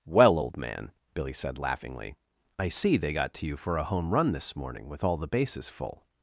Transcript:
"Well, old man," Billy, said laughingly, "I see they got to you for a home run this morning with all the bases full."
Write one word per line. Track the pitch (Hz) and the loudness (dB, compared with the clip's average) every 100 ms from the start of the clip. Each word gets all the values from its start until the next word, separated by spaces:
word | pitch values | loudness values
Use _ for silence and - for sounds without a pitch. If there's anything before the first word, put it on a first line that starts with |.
"Well, | - 90 123 82 | 2 8 8 8
old | 62 - | 0 -6
man," | 60 50 53 _ _ | -8 -8 -12 _ _
Billy, | - 67 | -6 -6
said | 65 69 65 | -4 -6 -4
laughingly, | 69 64 64 62 52 - _ _ _ - | -4 -4 -6 -10 -12 -14 _ _ _ -4
"I | 90 | -2
see | - 202 123 | 2 4 4
they | 76 | 2
got | 76 67 | 0 -2
to | - 78 | -4 -6
you | 71 | -4
for | - 82 | -2 -2
a | |
home | 73 92 82 | 0 -2 2
run | 117 160 | 2 2
this | 73 - | 0 -4
morning | - 65 57 62 | -6 -8 -10 -12
with | 73 | -2
all | 92 82 | 0 0
the | 78 | 0
bases | 123 135 - - | -2 -2 -4 -8
full." | - - - _ _ | -8 -10 -10 _ _